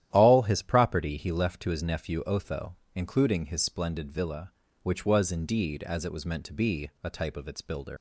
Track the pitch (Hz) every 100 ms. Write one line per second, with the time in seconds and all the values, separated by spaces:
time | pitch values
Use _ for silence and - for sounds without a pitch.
0 | _ 98 110 127 107 98 - 123 120 92
1 | 76 73 92 82 90 - - 80 82 80
2 | - 80 - 101 - 78 82 - _ 95
3 | 90 131 135 92 76 82 - - 85 82
4 | 73 76 85 76 87 _ _ _ 92 92
5 | 104 104 92 85 80 113 82 73 - 85
6 | 82 78 78 80 - 76 113 80 73 _
7 | - - 80 73 71 73 - 76 67 69